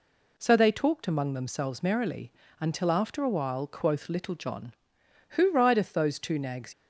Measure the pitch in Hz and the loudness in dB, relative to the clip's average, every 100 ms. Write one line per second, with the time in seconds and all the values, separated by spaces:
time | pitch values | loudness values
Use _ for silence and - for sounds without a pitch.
0 | _ _ _ _ - 226 220 214 285 320 | _ _ _ _ 4 6 6 4 0 0
1 | - 156 143 135 127 - 135 123 180 226 | -2 -2 -2 -4 -6 -4 -6 -2 -2 0
2 | 233 117 117 _ _ _ 156 - 185 170 | -2 -6 -12 _ _ _ -4 -2 0 2
3 | 220 - 269 185 135 131 143 - 156 147 | 0 -2 -2 0 -2 -4 -6 0 0 0
4 | - 170 - 170 127 117 120 _ _ _ | -2 -6 -6 -8 -6 -8 -12 _ _ _
5 | _ _ _ - 381 302 247 226 185 170 | _ _ _ 2 2 4 4 4 0 0
6 | 156 143 - 156 135 127 117 - | -2 -2 -4 -4 -4 -8 -12 -20